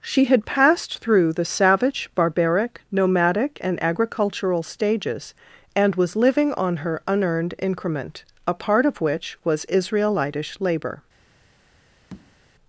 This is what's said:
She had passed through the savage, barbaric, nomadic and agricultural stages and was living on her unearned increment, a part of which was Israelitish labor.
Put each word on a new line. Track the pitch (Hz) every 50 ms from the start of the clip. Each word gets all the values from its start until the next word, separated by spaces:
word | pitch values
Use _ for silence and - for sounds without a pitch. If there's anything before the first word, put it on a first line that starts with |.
| -
She | - - 262 262
had | 226 262 220 -
passed | - - 277 269 294 339 330 - - -
through | - - 226 220 190 170 160 160
the | - 170
savage, | - - - 202 185 196 190 247 277 - - - - _
barbaric, | - 170 165 156 175 170 165 170 190 226 240 _ - _ _
nomadic | 196 190 190 185 185 180 170 175 180 202 254 294 _ -
and | - 185 180 - -
agricultural | 165 170 170 226 226 - - 208 202 - - - 185 180 170 160
stages | - - - 214 208 220 214 - 139 117 104 - - _ _ - - - - _ _ _
and | 196 202 208 185
was | 180 180 170 -
living | 214 233 262 247 294 294 - -
on | - 185 180 175
her | 151 151 170 160 - _
unearned | - 196 208 196 175 165 165 165 175 - -
increment, | 190 190 190 180 - 180 156 143 117 156 - - - _ _ _ _
a | - 175
part | _ - 214 208 226 254
of | 294 - -
which | 165 151 147 170 - - - _ _
was | 170 156 151 -
Israelitish | - 175 190 180 - 220 208 208 214 208 175 139 143 139 143 151 - - -
labor. | 190 185 170 160 - 120 - 143 _ _ _ _ _ _ _ _ _ _ _ _ _ _ _ _ _ _ _ _ _ _ - - _ _ _ _ _ _ _ _ _